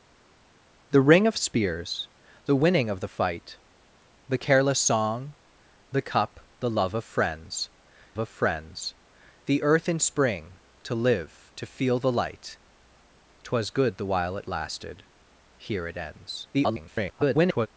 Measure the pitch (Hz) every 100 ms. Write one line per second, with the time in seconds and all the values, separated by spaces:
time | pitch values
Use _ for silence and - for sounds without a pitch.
0 | _ _ _ _ _ _ _ _ _ 139
1 | 135 175 220 - - 120 98 85 85 -
2 | - _ - - - 139 160 180 113 95
3 | 101 - 92 87 - - _ _ _ _
4 | _ _ - 127 - 135 135 135 - 117
5 | 107 113 143 - _ _ _ _ _ 135
6 | - 117 107 - - _ 123 107 92 110
7 | - - 95 80 80 - - _ _ -
8 | - - 113 - 107 80 78 85 - -
9 | _ _ - _ - 143 147 160 - 165
10 | - - 131 92 80 92 _ _ - 120
11 | 120 107 76 - - - - - 127 123
12 | 131 120 80 - - - _ _ _ _
13 | _ _ _ _ - 123 104 135 131 98
14 | 98 95 87 98 95 87 78 - 87 90
15 | - _ _ _ _ _ - 101 85 85
16 | 78 - - - - 139 127 110 80 -
17 | 95 - 143 127 180 135 110